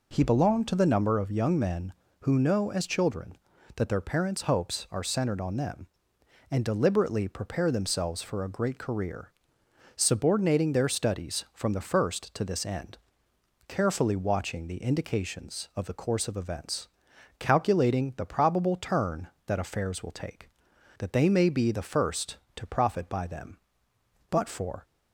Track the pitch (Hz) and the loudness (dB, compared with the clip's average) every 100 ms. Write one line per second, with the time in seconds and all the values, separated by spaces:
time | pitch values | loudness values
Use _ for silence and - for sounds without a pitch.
0 | _ - 135 120 185 226 220 185 185 104 | _ 0 4 6 6 4 0 2 4 4
1 | 101 110 101 107 117 170 98 87 92 - | 4 2 0 0 2 2 0 -2 -6 -10
2 | _ _ - 135 135 202 208 190 - - | _ _ 2 4 4 2 0 -4 -2 0
3 | 180 95 - - _ _ _ - 113 101 | 0 0 -12 -18 _ _ _ -4 0 0
4 | - 156 190 190 - 110 87 - - 95 | 0 -2 0 -2 0 0 0 -8 -6 -6
5 | 90 - 127 95 92 107 135 - 92 _ | -2 -2 -2 -2 -2 -4 -4 -8 -18 _
6 | _ _ _ _ _ 135 113 107 156 202 | _ _ _ _ _ -2 0 2 4 4
7 | 190 110 95 - 104 - 175 117 95 - | 2 0 -2 -6 -8 -2 0 0 -2 -2
8 | 85 87 - 104 95 101 120 127 - 110 | -2 -4 -6 -6 -6 -2 -4 -4 -4 -2
9 | 90 - - _ _ _ _ _ - - | -4 -6 -14 _ _ _ _ _ -20 -2
10 | - 117 143 208 185 151 160 127 135 - | 0 4 4 4 4 4 4 2 2 2
11 | 117 92 82 - - - 113 95 - 185 | 0 -2 -4 -8 -8 -4 -2 -2 0 2
12 | 101 - - - 95 90 101 92 - - | 2 -4 -10 -6 -4 -4 -4 -6 -8 -20
13 | _ _ _ _ _ _ - - 196 - | _ _ _ _ _ _ -8 0 0 2
14 | 113 101 95 98 - 90 82 90 117 151 | 0 2 0 0 -2 -8 -8 -4 0 0
15 | 160 110 90 - - - - - 95 92 | 0 -4 -4 -10 -12 -12 -8 -8 -6 -6
16 | - 113 - 101 90 82 - - - _ | -2 -2 -2 -6 -6 -8 -6 -10 -10 _
17 | _ - - _ - 143 - 190 123 127 | _ -20 -20 _ 4 4 4 4 4 2
18 | 135 127 101 - 156 180 180 180 - 175 | -2 -6 -6 2 2 4 0 -2 0 0
19 | 95 80 - _ - 98 90 107 95 92 | 0 -4 -10 _ -4 -4 -2 -2 -2 -4
20 | 85 - - _ - _ _ _ _ _ | -8 -10 -12 _ -20 _ _ _ _ _
21 | 101 127 165 196 180 135 117 107 - 151 | -2 4 4 6 4 4 2 0 -2 0
22 | 90 - - - _ - - - 120 - | 0 -2 -8 -12 _ -14 -6 0 0 0
23 | 85 95 90 82 - 85 _ _ _ _ | -6 -4 -4 -8 -12 -20 _ _ _ _
24 | _ _ _ 226 - - 90 - _ _ | _ _ _ -2 -2 -6 -6 -6 _ _
25 | _ | _